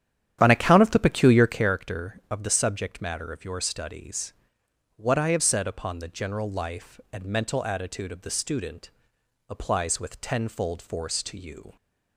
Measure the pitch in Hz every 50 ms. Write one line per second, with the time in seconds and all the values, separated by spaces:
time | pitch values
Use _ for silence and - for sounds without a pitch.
0 | _ _ _ _ _ _ _ - 113 120 117 - - - 170 190 220 214 - 226
1 | - 160 - - - 131 117 117 117 - - - 113 98 95 - - - 87 85
2 | 85 98 - - _ _ 107 104 101 107 - - - 113 101 - 101 90 - -
3 | 101 87 82 82 82 82 80 - - 95 90 90 - - - - 80 76 - 85
4 | - - - - - - _ _ _ _ _ _ _ _ _ _ _ _ _ -
5 | 107 120 131 147 151 160 170 165 - - - 104 95 95 - - - 95 87 87
6 | 85 82 _ - 107 95 101 107 107 107 98 95 85 85 85 87 - - - -
7 | _ _ - 101 92 98 101 113 110 - - 135 - 110 98 92 92 90 - -
8 | 98 87 - 90 - 98 - - - - 151 127 90 76 78 - - - _ _
9 | _ _ _ _ _ _ _ _ _ _ 120 - - - 110 92 85 82 - -
10 | 98 - - - - - 131 117 113 107 - - 101 85 85 85 - _ - 82
11 | 82 80 - - - - - 92 90 78 - - 52 50 _ _ _ _ _ _
12 | _ _ _